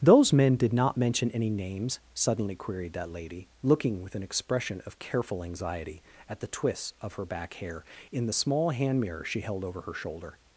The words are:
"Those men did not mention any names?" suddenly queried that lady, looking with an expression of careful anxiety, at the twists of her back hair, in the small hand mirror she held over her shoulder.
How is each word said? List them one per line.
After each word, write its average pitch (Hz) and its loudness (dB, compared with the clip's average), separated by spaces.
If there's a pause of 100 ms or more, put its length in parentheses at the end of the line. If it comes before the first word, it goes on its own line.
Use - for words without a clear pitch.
"Those 226 10
men 135 8
did 120 2
not 123 2
mention 120 0
any 113 -2
names?" 98 -4 (160)
suddenly 104 0
queried 90 -8
that 87 -8
lady, 85 -12 (120)
looking 131 2
with 92 -12
an 95 -6
expression - -4
of - -16
careful 104 -4
anxiety, 85 -8 (260)
at 107 -10
the 107 -8
twists - -4
of 110 -10
her 101 -8
back 85 -2
hair, 85 -10 (240)
in 120 -2
the 107 0
small 151 2
hand 135 2
mirror 85 -4
she - -4
held 98 -6
over 90 -6
her 82 -10
shoulder. 80 -10 (180)